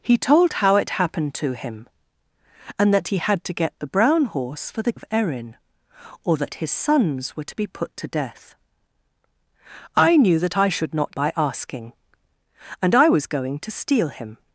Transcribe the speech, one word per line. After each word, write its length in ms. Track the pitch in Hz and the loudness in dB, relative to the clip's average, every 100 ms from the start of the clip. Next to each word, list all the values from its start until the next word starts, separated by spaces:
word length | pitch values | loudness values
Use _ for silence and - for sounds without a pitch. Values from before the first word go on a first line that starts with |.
He 160 | - 240 | 2 2
told 360 | - 311 349 | 6 4 4
how 240 | - 196 202 | 2 2 2
it 240 | 196 - | 0 -2
happened 320 | 175 - 147 | -2 0 -4
to 180 | - 139 | -4 -6
him, 340 | 123 127 110 113 _ _ _ _ _ _ _ - - | -4 -8 -10 -16 _ _ _ _ _ _ _ -14 0
and 120 | 208 | 2
that 160 | 196 175 | 2 0
he 80 | 185 | -4
had 260 | - 196 | 0 -2
to 100 | - | -4
get 240 | 180 220 _ | -4 -4 _
the 140 | 139 | -4
brown 320 | 185 247 330 | 2 2 2
horse 460 | 247 143 123 147 - | 0 -2 -6 -8 -10
for 100 | - | -4
the 140 | 220 | -6
of 100 | - - | -6 -4
Erin, 460 | 220 208 127 117 - _ _ _ - - - | -2 -2 -4 -10 -16 _ _ _ -20 -20 -8
or 140 | - 151 | -2 0
that 180 | 151 | -2
his 160 | - 156 | -4 -6
sons 640 | - - 302 180 131 131 | -4 0 2 2 -2 -6
were 80 | - | -10
to 120 | 143 | -10
be 100 | - | -6
put 320 | 208 - - - | -8 -6 -8 -6
to 100 | 135 | -6
death. 480 | 156 127 - - _ _ _ _ _ _ _ _ _ _ _ - - - | -4 -4 -10 -20 _ _ _ _ _ _ _ _ _ _ _ -20 -20 -4
"I 200 | - 320 | 2 6
knew 220 | 339 208 160 | 6 6 4
that 180 | 175 | 2
I 140 | 196 196 | 2 0
should 240 | - 156 | 0 -4
not 220 | 156 147 | -2 -4
by 180 | - 147 - | -2 -2 0
asking, 560 | 147 - - 127 117 _ _ _ _ _ _ _ - - | -2 -2 -10 -12 -12 _ _ _ _ _ _ _ -20 -2
and 100 | 180 | 2
I 160 | 240 330 | 4 6
was 220 | 170 - | 4 0
going 300 | 139 131 143 | -4 -4 -6
to 100 | - | -8
steal 380 | - - 269 156 | -12 0 0 0
him." 300 | - 110 113 _ | -4 -12 -12 _